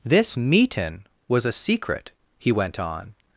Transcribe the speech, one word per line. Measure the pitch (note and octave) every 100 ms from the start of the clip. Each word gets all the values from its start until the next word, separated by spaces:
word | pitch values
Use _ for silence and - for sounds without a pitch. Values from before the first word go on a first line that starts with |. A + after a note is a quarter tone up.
"This | A#2 F3 A3+
meetin' | - B2 F3+ B3+ - E2 F2 _ _ _
was | B2
a | A#2
secret," | - - A3 - C2+ - _ _ _
he | B2
went | G#2 F#2+ -
on. | E2+ D#2+ G2 - _